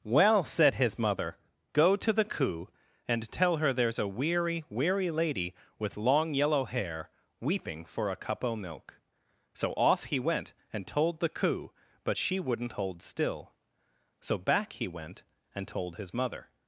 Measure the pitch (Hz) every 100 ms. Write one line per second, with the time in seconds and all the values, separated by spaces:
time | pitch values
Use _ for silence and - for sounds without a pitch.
0 | 104 113 202 220 143 - 151 107 120 -
1 | 110 95 82 - _ _ _ - 170 196
2 | - 208 214 - 123 82 92 _ _ _
3 | - 117 110 - 180 156 151 123 120 113
4 | 104 98 151 175 170 170 151 107 160 196
5 | 185 156 165 117 87 _ - _ 104 -
6 | 113 147 160 139 147 147 127 123 90 80
7 | 78 _ _ _ 127 196 - 78 82 -
8 | 104 95 - 107 123 113 92 78 - _
9 | _ _ _ _ _ - 92 - 123 180
10 | - 135 135 117 87 _ _ 107 98 -
11 | 165 165 170 - 180 101 71 _ _ _
12 | - 101 - 190 143 113 120 - 98 87
13 | - - 139 80 - _ _ _ _ _
14 | _ _ - 101 90 175 208 - 104 82
15 | 78 - _ _ _ 101 95 101 90 85
16 | 95 120 127 76 - _